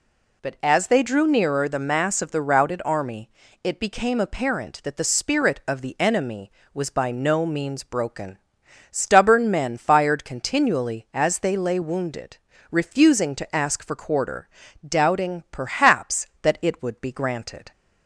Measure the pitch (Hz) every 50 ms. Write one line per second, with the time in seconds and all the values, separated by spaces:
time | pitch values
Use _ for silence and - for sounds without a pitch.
0 | _ _ _ _ _ _ _ _ - 135 - _ - 147 147 175 185 - 247 262
1 | 262 233 254 285 311 311 294 240 185 151 143 139 143 143 143 139 139 143 147 156
2 | 175 196 - - 170 - - 160 143 143 143 135 143 139 - - - - 156 151
3 | 143 123 113 107 110 _ _ _ _ _ _ _ - 185 - _ 226 202 - -
4 | 233 240 247 240 196 - - - 247 277 240 160 113 85 - - _ 143 - -
5 | 160 - - - - - 294 302 277 196 139 - _ - 139 131 131 127 - -
6 | 170 214 226 196 139 120 110 104 98 - _ _ _ _ _ 139 139 - _ 139
7 | 127 123 120 123 135 151 156 160 165 165 151 147 143 139 139 135 - _ - 123
8 | 117 117 _ - 101 95 95 _ _ _ _ _ _ _ - - _ _ - -
9 | - - 208 190 196 214 226 233 240 220 190 160 135 123 117 120 - - 151 151
10 | 151 147 151 143 - - 131 120 - - - 285 294 247 175 131 123 120 113 113
11 | - _ - 131 147 170 175 - - 190 190 196 180 175 180 185 170 151 170 185
12 | 180 170 - 65 62 - - _ _ _ _ _ _ _ - 170 165 _ - 262
13 | 302 320 285 202 185 143 139 - - _ - 160 143 147 - - - - 151 -
14 | - - 156 139 123 - 65 - - _ _ - - - _ - - 143 - 160
15 | 151 160 185 185 185 180 180 170 - _ - - 131 - - - 277 254 185 -
16 | - _ - - - _ _ _ - 156 156 - - 170 147 _ - 120 110 _
17 | - 131 123 - 135 131 123 117 110 - - - - - _ _ _ _ _ _
18 | _